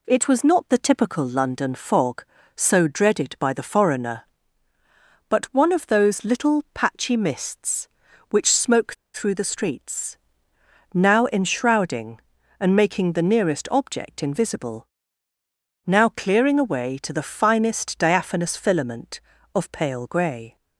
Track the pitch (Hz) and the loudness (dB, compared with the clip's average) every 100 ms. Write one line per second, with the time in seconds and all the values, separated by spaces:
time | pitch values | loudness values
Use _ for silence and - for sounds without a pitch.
0 | - 247 - 254 285 349 - 247 - 269 | 0 0 2 2 4 2 2 0 2 2
1 | 214 - 131 131 131 127 135 127 - 190 | 2 0 -2 0 -2 -2 -4 -6 0 0
2 | 123 - - _ _ - - 185 160 - | 0 -4 -18 _ _ -6 2 4 2 2
3 | 208 208 135 - 135 139 - 208 196 131 | 0 2 -4 -2 -4 -2 -2 2 2 0
4 | 120 113 _ _ _ _ _ _ _ _ | -4 -8 _ _ _ _ _ _ _ _
5 | _ _ _ 214 - 262 320 349 - 208 | _ _ _ -2 0 2 2 2 2 4
6 | 202 202 208 240 294 302 - - 214 - | 4 2 -2 0 2 0 -2 -4 -4 -2
7 | - 240 185 127 - - - - - _ | -2 0 0 -4 -10 -10 -8 -8 -10 _
8 | _ _ _ 208 - - - 233 226 - | _ _ _ 0 2 0 4 2 2 -12
9 | _ - 208 190 196 - 196 120 - - | _ -6 -4 -2 -4 -4 -4 -4 -10 -10
10 | - - _ _ _ _ _ _ _ 180 | -10 -14 _ _ _ _ _ _ _ 2
11 | 190 220 247 202 185 - 240 220 180 120 | 4 4 2 0 -2 -2 2 2 0 -6
12 | 110 113 _ _ _ _ 185 196 208 - | -10 -16 _ _ _ _ 2 4 2 0
13 | 180 170 170 233 175 143 - 269 - - | -2 0 2 2 0 -2 -2 -2 -2 -10
14 | - - 143 143 226 - 123 110 _ _ | -12 -6 -4 -2 -2 -4 -8 -10 _ _
15 | _ _ _ _ _ _ _ _ - 196 | _ _ _ _ _ _ _ _ 0 2
16 | 220 - 196 208 269 285 247 135 123 135 | 2 0 0 2 2 2 0 -2 -4 -6
17 | - 151 - - 214 220 220 220 - - | -6 -8 -8 0 2 4 0 -2 -8 0
18 | 165 180 - 180 170 - - 175 123 117 | 2 2 0 -4 -4 -2 0 0 -2 -8
19 | - - _ _ _ 196 - - 147 127 | -12 -18 _ _ _ -4 -4 -6 -6 -6
20 | 123 170 175 120 113 _ _ | -4 -2 -2 -4 -14 _ _